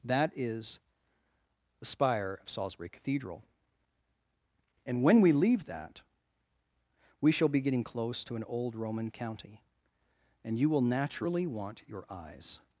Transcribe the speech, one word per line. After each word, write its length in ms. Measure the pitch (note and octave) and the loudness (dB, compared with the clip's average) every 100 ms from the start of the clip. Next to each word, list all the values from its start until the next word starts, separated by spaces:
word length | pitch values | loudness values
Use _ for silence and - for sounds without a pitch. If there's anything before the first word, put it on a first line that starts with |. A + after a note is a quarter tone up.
That 280 | B2 C3 D3+ | 0 0 0
is 440 | D3 B2 A2+ A2 - _ _ _ _ _ _ _ _ _ _ | 0 -4 -4 -8 -14 _ _ _ _ _ _ _ _ _ _
the 60 | |
spire 540 | B2+ - C3+ A2+ G2 G2 | -14 0 2 2 -2 -8
of 80 | - | -10
Salisbury 400 | - G2 - E2+ | -6 -6 -8 -14
Cathedral, 540 | - - C#3 A#2 E2 - _ _ _ _ _ _ _ _ _ _ _ _ _ | -10 -4 -4 -6 -12 -16 _ _ _ _ _ _ _ _ _ _ _ _ _
and 180 | - B2 | -6 2
when 180 | C#3 A3+ | 6 8
we 100 | F#3 | 8
leave 340 | C#3+ G#3 A#3+ | 6 4 2
that 360 | - E2 D#2+ - _ _ _ _ _ _ _ _ _ _ _ _ | -2 -10 -12 -16 _ _ _ _ _ _ _ _ _ _ _ _
we 120 | D3+ | 2
shall 180 | D#3 D#3 | 4 2
be 120 | C#3 | 2
getting 220 | C3+ B2+ | 2 0
close 400 | A2+ A#2+ A#2 A#2+ | -2 -4 -4 -6
to 120 | - | -8
an 80 | A#2 | -8
old 300 | A2 A#2+ B2 | -4 -4 -4
Roman 360 | A2+ A2 A2 A2+ | -6 -6 -4 -6
county, 500 | - A#2 A#2 G2 G#2 _ _ _ _ _ _ _ _ | -6 -8 -8 -14 -20 _ _ _ _ _ _ _ _
and 140 | A#2 A2+ | -6 0
you 120 | D3+ | 2
will 120 | D3+ | 4
naturally 640 | A#2+ B2+ C#3+ - E3+ F3 | 2 2 -2 -2 -2 -2
want 380 | F3+ A2 G2+ G#2+ - | -2 -6 -8 -12 -14
your 180 | G2+ - | -14 -12
eyes. 520 | F#2 D#2 C#2 - - _ _ | -12 -12 -14 -14 -14 _ _